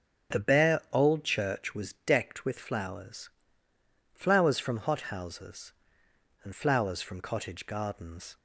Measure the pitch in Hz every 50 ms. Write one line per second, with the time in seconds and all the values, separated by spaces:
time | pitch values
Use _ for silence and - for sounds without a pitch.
0 | _ _ _ _ _ _ - - 101 - 135 147 156 165 160 - - _ - 123
1 | 143 147 160 156 - - - - 101 95 101 - - - - 107 101 - - _
2 | _ - 147 123 110 - - - - 135 123 - - - 131 110 98 92 95 95
3 | 95 101 - - - - _ _ _ _ _ _ _ _ _ _ _ _ _ _
4 | _ _ _ _ - 185 196 196 175 156 127 - - - 120 107 - - 151 -
5 | - - 107 92 90 87 - - 95 95 - - - - _ _ _ _ _ _
6 | _ _ _ _ _ _ _ _ _ 98 92 - - 147 135 123 110 95 90 -
7 | - - 92 92 - - - 107 - - 90 90 - - 104 104 107 104 101 -
8 | 87 82 82 87 - - - _